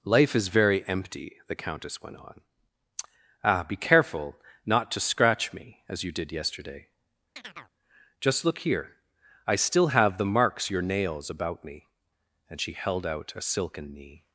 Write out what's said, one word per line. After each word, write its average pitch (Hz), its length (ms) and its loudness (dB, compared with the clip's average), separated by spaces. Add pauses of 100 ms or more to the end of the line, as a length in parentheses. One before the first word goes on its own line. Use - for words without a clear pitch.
"'Life 123 320 4
is 104 120 4
very 101 400 4
empty,' 92 480 -6 (100)
the - 80 -8
countess - 480 -8
went - 140 -14
on. - 260 -20 (1000)
'Ah! 92 240 2
be - 80 -6
careful 80 600 2 (280)
not 110 280 2
to 101 80 -4
scratch - 520 2
me - 360 -16
as 101 160 -6
you 87 80 -4
did 80 220 -6
yesterday. 73 540 -8 (1300)
Just - 240 0
look 165 160 0
here, 101 360 -4 (500)
I 104 100 2
still 175 340 2
have 107 280 4
the 101 80 2
marks 107 460 2
your 92 100 0
nails 90 480 -2
about 85 340 -6
me,' 76 260 -16 (600)
and 82 100 -14
she 101 140 -6
held 92 320 -4
out 78 300 -6
a - 60 -10
silken 80 520 -6
knee. 71 420 -20